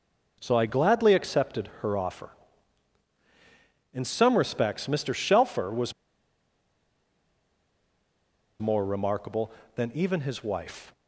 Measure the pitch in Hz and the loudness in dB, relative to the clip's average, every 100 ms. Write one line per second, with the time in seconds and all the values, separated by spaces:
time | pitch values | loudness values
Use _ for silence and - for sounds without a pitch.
0 | _ _ _ _ - 120 113 131 170 226 | _ _ _ _ 0 2 2 2 4 4
1 | 220 190 - 147 131 120 95 - 107 101 | 6 4 4 0 0 -4 -8 -6 -4 -2
2 | 90 - - _ _ _ _ _ _ _ | -4 -8 -18 _ _ _ _ _ _ _
3 | _ _ _ _ _ _ _ _ _ 131 | _ _ _ _ _ _ _ _ _ -8
4 | 127 - 240 233 131 - 110 - - 143 | -8 4 4 4 0 0 -2 -2 -4 -4
5 | - 127 - 208 254 - 92 117 120 - | -2 -6 4 4 4 0 -4 -4 -6 -8
6 | _ _ _ _ _ _ _ _ _ _ | _ _ _ _ _ _ _ _ _ _
7 | _ _ _ _ _ _ _ _ _ _ | _ _ _ _ _ _ _ _ _ _
8 | _ _ _ _ _ _ 110 107 98 98 | _ _ _ _ _ _ -2 -2 -2 -2
9 | 101 101 - 110 110 - - - 117 139 | -2 -4 -4 -6 -8 -12 -14 -6 -6 -4
10 | 185 180 135 120 107 92 82 - - _ | -4 -2 -4 -8 -6 -6 -8 -18 -20 _